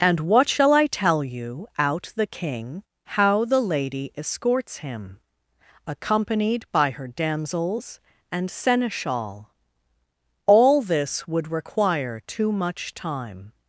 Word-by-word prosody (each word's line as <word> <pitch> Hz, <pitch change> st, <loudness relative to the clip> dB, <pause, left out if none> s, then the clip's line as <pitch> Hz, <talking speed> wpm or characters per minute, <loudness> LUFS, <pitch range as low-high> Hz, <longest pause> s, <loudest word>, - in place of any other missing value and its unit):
And 180 Hz, -2 st, +5 dB
what 225 Hz, -, +5 dB
shall 280 Hz, +1 st, +5 dB
I 300 Hz, 0 st, +6 dB
tell 165 Hz, -, +1 dB
you 125 Hz, -, -9 dB
out 145 Hz, +3 st, -1 dB
the 220 Hz, -1 st, +1 dB
King 145 Hz, -, -7 dB, 0.2 s
how 205 Hz, +2 st, +3 dB
the 260 Hz, +3 st, +3 dB
lady 140 Hz, -, -3 dB
escorts 245 Hz, -, -2 dB
him, 110 Hz, -9 st, -11 dB, 0.7 s
accompanied 215 Hz, +8 st, -1 dB
by 145 Hz, -3 st, +3 dB
her 135 Hz, 0 st, -10 dB
damsels 165 Hz, -, -4 dB, 0.3 s
and 180 Hz, +1 st, -3 dB
seneschal? 130 Hz, -, -2 dB, 1.0 s
All 255 Hz, +8 st, +8 dB
this 160 Hz, -, -2 dB
would 165 Hz, -1 st, -3 dB
require 160 Hz, -, -1 dB
too 215 Hz, -1 st, -2 dB
much 180 Hz, -4 st, -4 dB
time. 115 Hz, -, -8 dB
165 Hz, 120 wpm, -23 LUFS, 135-215 Hz, 1.0 s, All